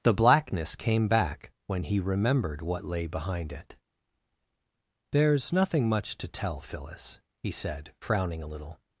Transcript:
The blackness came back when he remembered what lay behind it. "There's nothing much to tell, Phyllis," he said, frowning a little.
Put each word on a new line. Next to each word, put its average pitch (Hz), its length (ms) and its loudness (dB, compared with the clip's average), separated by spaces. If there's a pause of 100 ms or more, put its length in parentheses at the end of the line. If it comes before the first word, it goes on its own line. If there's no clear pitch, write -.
The 117 120 6
blackness 110 600 4
came 113 320 2
back 98 440 0 (160)
when 92 160 -2
he 98 160 0
remembered 98 640 0
what 87 200 -2
lay 85 220 -4
behind 85 480 -4
it. - 220 -14 (1400)
"There's 147 420 2
nothing 175 340 2
much 110 300 0
to - 100 -6
tell, 85 320 -4
Phyllis," - 600 -12 (220)
he 101 100 -2
said, 76 480 -4
frowning 90 420 0
a 78 60 -8
little. 76 340 -10 (220)